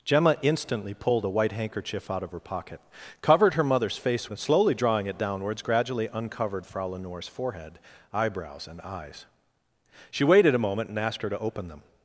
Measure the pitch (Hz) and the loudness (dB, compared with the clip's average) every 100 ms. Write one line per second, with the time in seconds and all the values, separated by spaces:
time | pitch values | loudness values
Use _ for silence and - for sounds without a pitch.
0 | - 143 165 147 139 156 - 113 98 101 | 2 4 4 4 0 0 -2 -4 -4 -4
1 | - 120 98 101 110 104 110 107 - 101 | 0 0 0 0 0 -2 -6 -6 -6 -8
2 | - 95 90 87 - 92 - - _ - | -6 -6 -6 -10 -8 -10 -8 -18 _ -20
3 | - - - 165 202 160 143 127 113 - | -20 -4 4 6 6 4 2 2 0 -2
4 | 127 120 - 104 - 160 214 117 120 107 | -2 -2 -4 -8 2 4 4 2 2 2
5 | 98 90 104 98 98 107 - 113 123 123 | -2 -4 -4 -2 -4 -6 0 0 0 -4
6 | 110 110 113 - 110 95 87 98 92 92 | -4 -4 -6 -4 -4 -4 -6 -6 -6 -6
7 | 92 87 - - 127 90 78 85 - - | -8 -10 -12 -6 -6 -6 -14 -18 -20 -20
8 | _ 101 110 92 78 71 - 85 90 95 | _ -2 -2 -2 -10 -14 -14 -14 -10 -10
9 | 73 - - _ _ _ _ _ _ - | -12 -16 -20 _ _ _ _ _ _ -20
10 | - - 143 196 180 123 107 101 110 107 | -14 0 8 8 8 4 2 0 -2 -2
11 | 110 - 107 98 110 - 90 73 - _ | -4 -4 -4 -2 -4 -6 -10 -12 -20 _